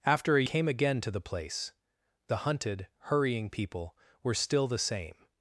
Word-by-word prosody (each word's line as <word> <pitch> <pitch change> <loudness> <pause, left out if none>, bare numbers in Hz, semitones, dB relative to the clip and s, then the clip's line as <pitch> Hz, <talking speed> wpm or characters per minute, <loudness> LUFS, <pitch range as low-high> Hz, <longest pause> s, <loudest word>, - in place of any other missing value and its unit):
After 150 +2 +5
a 140 - +7
came 160 +4 +2
again 140 -2 +2
to 110 - -3
the 105 -1 -4
place 85 -3 -5 0.5
The - - -1
hunted 110 -10 -2 0.2
hurrying 125 -7 +2
people 90 -5 -6 0.3
were 120 -3 +1
still 140 +4 +3
the 120 -3 -2
same... 95 -8 -1
120 Hz, 165 wpm, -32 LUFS, 100-145 Hz, 0.5 s, a